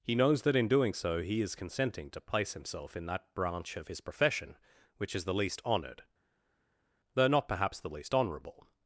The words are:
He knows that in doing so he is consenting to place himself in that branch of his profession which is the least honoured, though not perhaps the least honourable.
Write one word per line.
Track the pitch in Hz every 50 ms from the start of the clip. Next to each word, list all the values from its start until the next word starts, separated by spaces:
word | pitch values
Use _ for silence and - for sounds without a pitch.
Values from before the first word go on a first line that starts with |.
| _
He | - 117
knows | 120 131 143 151 131
that | - 147 135
in | 131 117
doing | 104 127 139 131 107 92
so | - - 87 82 85
he | 85 90 107 113
is | 107 92 -
consenting | - 95 85 - - 135 123 - - 76 71
to | - -
place | _ - - 107 101 - -
himself | - - - - 82 73 - -
in | 87 85
that | 85 87 92 _ _ _
branch | - 92 87 87 87 82 - -
of | 87 82
his | - 85 -
profession | _ - - - 147 151 - - 82 69 - _ _ _ _ _ _ _ _
which | _ 104 - -
is | 98 82
the | 92 92
least | 101 101 92 - - -
honoured, | 120 113 92 71 64 60 - - _ _ _ _ _ _ _ _ _ _ _ _ _ _ _ _ _ _ _ _ _ _
though | 131 131 131
not | 143 147 -
perhaps | - 98 90 98 98 - -
the | - 82
least | 73 76 71 - 135
honourable. | 131 127 92 78 - - - - - - _ _ _ _